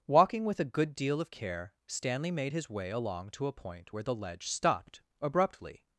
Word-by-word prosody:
Walking 190 +9 +8
with 205 -3 0
a 170 - +3
good 150 +2 +1
deal 145 +3 +1
of 165 - -6
care, 90 -2 -6
Stanley 135 +7 -1
made 140 -4 -1
his 160 -3 -3
way 100 -4 -5
along 105 -5 -3
to 140 - -2
a 140 - -2
point 85 -1 -13
where 105 0 -5
the 125 - 0
ledge 90 -5 -7
stopped, - - +2 0.2
abruptly. 180 +6 +1
135 Hz, 200 wpm, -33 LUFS, 100-160 Hz, 0.2 s, Walking